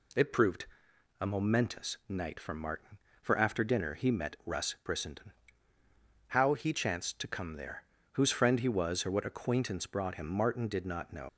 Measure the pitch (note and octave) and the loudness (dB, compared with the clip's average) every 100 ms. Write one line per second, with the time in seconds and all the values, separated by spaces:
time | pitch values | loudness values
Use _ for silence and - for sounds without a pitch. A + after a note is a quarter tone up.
0 | _ - C#3+ - G#2+ - - - _ _ | _ 2 2 4 4 2 -14 -16 _ _
1 | _ _ G2+ G2 G2+ A2+ B2 - - - | _ _ -2 0 2 4 2 -4 -10 -10
2 | - F#2+ E2 - - D#2 D#2 D#2 - - | -6 -4 -4 -8 -8 -6 -6 -6 -10 -20
3 | _ _ - A2 G#2+ - A2+ A#2+ D#2+ D2 | _ _ 0 2 2 2 0 2 0 0
4 | B2+ G#2+ D2+ - - D2+ - - - E2 | 0 2 -2 -6 -4 -4 -4 -6 -4 -4
5 | D#2+ C#2 - - - _ _ _ _ _ | -4 -10 -18 -20 -20 _ _ _ _ _
6 | _ _ _ B2+ C3+ D3 D#3 D3+ - F2 | _ _ _ 2 4 2 0 -2 -2 -2
7 | - - E2+ - F2 D#2 C#2 - _ _ | -6 -8 -8 -6 -6 -6 -10 -12 _ _
8 | _ - C3+ - B2 B2+ B2+ G2+ E2 F2+ | _ 2 2 6 6 6 4 2 0 0
9 | F#2+ G2 F#2+ - - B2 B2 F#2 - G2 | 0 0 -2 -6 0 0 0 -4 -4 -2
10 | F#2 - D#2 G2 A#2 B2 A2+ G2 F2+ F2 | -4 -4 -4 0 0 0 -2 -2 -2 -6
11 | - E2 C2 | -6 -10 -10